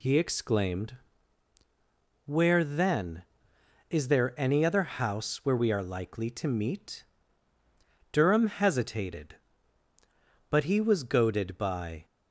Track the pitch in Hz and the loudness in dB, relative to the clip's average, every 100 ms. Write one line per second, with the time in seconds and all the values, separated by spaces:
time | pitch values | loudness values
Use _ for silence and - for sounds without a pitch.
0 | 131 143 170 - - 110 95 90 110 127 | 2 0 0 -6 0 0 0 -2 -6 -12
1 | _ _ _ _ _ _ _ _ _ _ | _ _ _ _ _ _ _ _ _ _
2 | _ _ - 151 170 175 151 143 190 135 | _ _ -4 2 4 4 2 0 0 0
3 | 90 82 - _ _ _ _ _ _ 165 | -2 -10 -16 _ _ _ _ _ _ -2
4 | 131 139 123 131 131 143 160 196 170 - | 2 2 2 0 0 2 2 0 -2 -4
5 | 117 104 - - 139 123 117 101 92 92 | -2 -2 -6 -4 0 2 2 0 -2 -8
6 | 90 - 117 - 151 117 107 202 - - | -8 -6 -8 -4 -2 -2 -2 -4 -10 -16
7 | _ _ _ _ _ _ _ _ _ _ | _ _ _ _ _ _ _ _ _ _
8 | _ 147 165 220 220 - 202 135 107 110 | _ 4 4 4 2 2 0 2 -4 -6
9 | 95 82 76 - _ _ _ _ _ _ | -6 -8 -14 -20 _ _ _ _ _ _
10 | _ _ _ _ _ 151 147 208 220 190 | _ _ _ _ _ -2 2 0 2 0
11 | 127 127 113 104 92 92 101 90 85 80 | 2 2 2 0 -4 -4 -4 -4 -6 -10
12 | - _ _ | -16 _ _